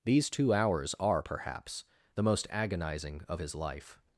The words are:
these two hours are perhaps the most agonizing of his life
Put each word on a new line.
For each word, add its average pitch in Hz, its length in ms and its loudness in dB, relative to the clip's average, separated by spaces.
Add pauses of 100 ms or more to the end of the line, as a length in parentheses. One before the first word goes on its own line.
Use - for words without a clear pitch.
these 139 260 4
two 131 240 2
hours 101 460 2
are 95 220 4
perhaps - 640 -8 (320)
the 104 60 0
most 107 280 2
agonizing 80 800 -4
of 85 120 -4
his 82 160 -6
life 76 460 -8 (180)